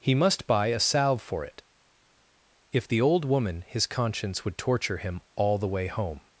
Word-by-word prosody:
He 135 -2 +4
must 185 +7 +3
buy 105 +1 +3
a 115 0 0
salve 140 -2 +4
for - - -6
it. - - -17 1.1
If - - 0
the 115 - +2
old 160 +6 +4
woman 115 -11 0
his 115 -4 +1
conscience 110 -5 -3
would 100 -4 -6
torture 115 -6 0
him 90 -1 -7
all 105 0 +2
the 105 - -2
way 95 -1 -2
home. 90 -6 -5
110 Hz, 190 wpm, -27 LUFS, 95-130 Hz, 1.1 s, He